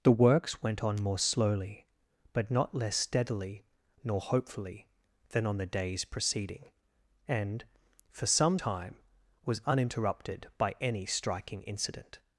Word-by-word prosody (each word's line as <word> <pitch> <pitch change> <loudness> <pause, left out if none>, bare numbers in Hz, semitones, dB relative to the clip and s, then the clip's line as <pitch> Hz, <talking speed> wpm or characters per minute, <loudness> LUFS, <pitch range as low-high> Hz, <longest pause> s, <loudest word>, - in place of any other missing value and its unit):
The 130 - +10
works 125 +7 +6
went 110 -3 -2
on 105 -1 0
more 100 -2 -1
slowly, 105 -2 +1 0.5
but 115 -4 0
not 125 0 +2
less 110 -7 -1
steadily 105 -6 0 0.4
nor 100 -4 -1
hopefully 105 -7 -3 0.4
than 115 -1 +1
on 105 -1 -1
the 95 -1 -3
days 95 0 -2
preceding, 100 +1 -2 0.6
and, 105 +2 -2 0.5
for - - -6
some 165 +5 +6
time, 95 - -4 0.5
was 115 -2 -1
uninterrupted 120 -6 -1
by - - +1
any 115 -7 -1
striking 95 0 -3
incident. 105 -1 -5
105 Hz, 130 wpm, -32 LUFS, 100-120 Hz, 0.6 s, The